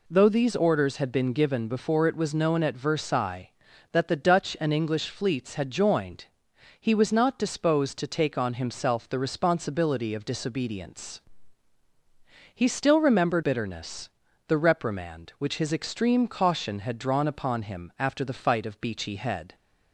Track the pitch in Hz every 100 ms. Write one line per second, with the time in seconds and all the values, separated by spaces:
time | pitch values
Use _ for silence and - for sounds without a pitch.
0 | _ 170 208 220 240 - 165 151 139 -
1 | 135 131 127 123 147 131 113 127 - 156
2 | 165 - 160 156 160 165 156 123 139 156
3 | - 135 98 90 90 _ _ - _ 165
4 | 165 156 180 185 - - 156 151 160 156
5 | - - 202 139 - - 135 123 208 147
6 | 95 85 - _ _ _ - _ - 214
7 | 214 220 262 - 208 - 170 151 139 -
8 | 143 - 151 139 123 120 123 - 135 117
9 | - 131 131 - 180 170 - 143 160 127
10 | 113 107 104 123 135 123 123 101 85 -
11 | - - - - - - _ _ _ _
12 | _ _ _ - - _ 240 - 277 311
13 | 311 208 175 170 151 120 104 82 - -
14 | - _ _ _ - 156 165 160 120 98
15 | 87 82 82 _ 143 - 156 156 - -
16 | 233 247 233 - 180 165 - 101 101 117
17 | 131 135 151 - 135 117 104 90 85 -
18 | 135 - 135 - - 117 107 104 117 107
19 | - 98 127 92 85 _ _ _ _